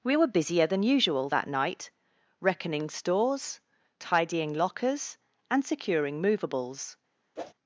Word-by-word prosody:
We 265 +4 +3
were 330 +1 +6
busier 170 - +3
than 190 +4 0
usual 215 - +3
that 145 0 0
night, 135 -1 -2 0.5
reckoning 165 -5 -1
stores, 255 - -1 0.4
tidying 165 -3 +1
lockers, 245 - -2 0.3
and 265 +1 +2
securing 165 - -1
movables. 140 -11 -2
175 Hz, 110 wpm, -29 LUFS, 150-250 Hz, 0.5 s, were